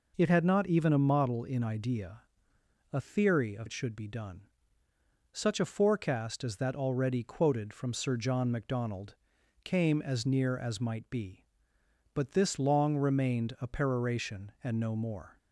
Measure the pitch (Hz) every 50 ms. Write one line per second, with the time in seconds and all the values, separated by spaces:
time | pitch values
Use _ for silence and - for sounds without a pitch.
0 | _ _ _ - 175 156 175 170 165 180 190 202 196 - 165 165 156 160 147 139
1 | 139 139 143 147 139 123 120 117 120 - 135 123 117 113 110 110 107 123 123 110
2 | 95 87 107 113 _ _ _ _ _ _ _ _ _ _ _ _ _ _ - 139
3 | - - - 208 208 202 180 151 123 107 101 104 113 113 - - - 123 107 -
4 | 107 104 104 117 107 98 90 87 - _ _ _ _ _ _ _ _ _ _ _
5 | _ _ _ _ _ _ _ - - 214 208 - 185 - - - 202 208 214 196
6 | - - 135 113 113 113 - - - 120 101 - 135 127 - 143 135 131 127 127
7 | 131 131 123 120 113 - - - 170 151 135 117 104 104 - - - 123 117 -
8 | - 143 127 117 107 131 127 127 127 123 120 117 107 - 131 123 120 110 104 92
9 | 101 104 - _ _ _ _ _ _ _ _ _ _ - 185 185 170 160 151 151
10 | - 139 131 120 113 135 135 135 131 127 127 127 - 120 110 98 123 117 113 113
11 | 110 _ - 120 104 92 95 _ _ _ _ _ _ _ _ _ _ _ _ _
12 | _ _ _ 151 139 - - 190 202 - - - 135 135 147 147 147 147 151 143
13 | 139 139 139 135 135 127 123 117 113 113 127 - 131 120 - - 147 135 127 123
14 | 120 123 120 117 - - 113 92 101 101 - _ - 127 113 113 113 113 110 110
15 | 113 113 107 90 78 - - _ _ _